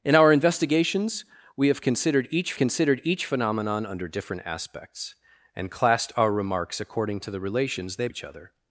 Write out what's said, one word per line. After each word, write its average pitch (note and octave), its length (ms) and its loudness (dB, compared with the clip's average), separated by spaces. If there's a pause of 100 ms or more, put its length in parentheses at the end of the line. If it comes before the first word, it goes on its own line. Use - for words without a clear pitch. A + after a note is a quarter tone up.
In C#3+ 120 4
our D#3 180 10
investigations E3 920 2 (300)
we C#3 120 2
have C#3 120 2
considered C3+ 520 2
each F3 220 -2
considered C3+ 500 2
each - 220 -2
phenomenon G#2+ 600 -2
under F#2 220 -8
different F#2 360 -8
aspects, - 720 -10 (420)
and F#2 140 -8
classed A#2 480 0
our A2 140 4
remarks G2 500 -4
according G#2 380 -4
to G2+ 120 -10
the G2 80 -6
relations G2 580 -4
they B2 100 -4
each - 160 -10
other. D2+ 300 -18 (160)